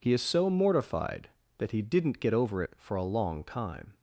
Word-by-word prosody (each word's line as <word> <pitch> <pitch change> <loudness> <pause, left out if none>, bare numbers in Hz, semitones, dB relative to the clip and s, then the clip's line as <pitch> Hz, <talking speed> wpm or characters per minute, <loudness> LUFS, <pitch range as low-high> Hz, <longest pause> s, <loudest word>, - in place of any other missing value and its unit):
He 125 - +3
is 125 -1 +3
so 175 +2 +3
mortified 190 0 +1 0.3
that - - -3
he 110 -2 -1
didn't 145 - +1
get 115 - +1
over 110 -6 +2
it 85 - -5
for 105 - -7
a 95 - -1
long 95 -6 -2
time. - - -8
115 Hz, 210 wpm, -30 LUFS, -, 0.3 s, He